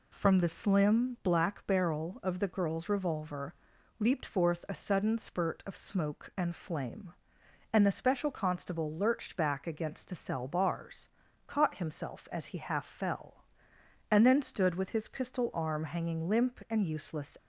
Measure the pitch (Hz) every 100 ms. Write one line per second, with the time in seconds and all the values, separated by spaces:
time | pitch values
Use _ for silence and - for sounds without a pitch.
0 | _ - 202 190 170 - 202 196 202 226
1 | 247 240 185 170 175 - - 190 180 151
2 | 160 220 185 180 190 - 165 160 165 202
3 | 185 156 151 143 139 - _ _ _ _
4 | 214 262 - 190 175 175 - 180 - 196
5 | 208 226 - - 165 - - - - 185
6 | 151 147 - - 175 165 - 160 127 -
7 | 165 - _ _ _ - _ 220 202 -
8 | 247 262 294 - 190 175 - 165 151 156
9 | 208 - - - 151 139 - 147 156 -
10 | - 180 - 139 127 170 190 120 113 -
11 | - _ _ _ - 285 302 - 160 -
12 | 143 131 - 165 - 160 - 151 - -
13 | 190 139 - - _ _ _ - - _
14 | _ 208 240 269 - - 185 175 190 220
15 | - - 254 - 240 165 160 151 156 165
16 | 165 160 165 226 254 - - 220 175 156
17 | - 156 135 -